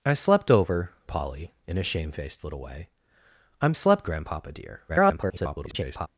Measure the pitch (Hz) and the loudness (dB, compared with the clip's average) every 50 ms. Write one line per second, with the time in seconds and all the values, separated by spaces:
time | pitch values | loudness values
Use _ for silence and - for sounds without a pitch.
0 | _ 143 143 - - - 202 202 - - 127 104 90 - 90 87 87 - _ _ | _ 2 0 2 4 4 4 4 6 6 6 6 6 4 0 0 -2 -4 _ _
1 | _ - - 82 71 69 69 71 82 - _ _ _ - 87 95 90 - - 85 | _ -6 -4 -4 -4 -4 -6 -10 -12 -14 _ _ _ -6 -4 -4 -2 -2 -2 -4
2 | 78 76 76 - 71 - - - - 76 - 69 65 62 65 78 87 _ _ _ | -4 -4 -8 -8 -8 -8 -10 -8 -8 -10 -10 -10 -10 -12 -12 -14 -14 _ _ _
3 | _ _ _ _ _ _ _ _ _ _ _ _ 143 151 160 - - 196 202 202 | _ _ _ _ _ _ _ _ _ _ _ _ 2 2 2 4 4 4 4 4
4 | - - 80 78 78 - 82 78 - 73 73 - - - - - _ - 80 90 | 2 -6 -6 -6 -4 -6 -8 -8 -8 -12 -16 -14 -14 -16 -16 -18 _ -2 2 4
5 | - 196 - - - 95 - - - 71 73 73 69 - - - 87 67 - - | 4 4 4 2 -4 -4 -2 -2 -4 -4 -4 -6 -10 -8 -6 -6 -6 -6 -6 -8
6 | 82 - _ | -10 -8 _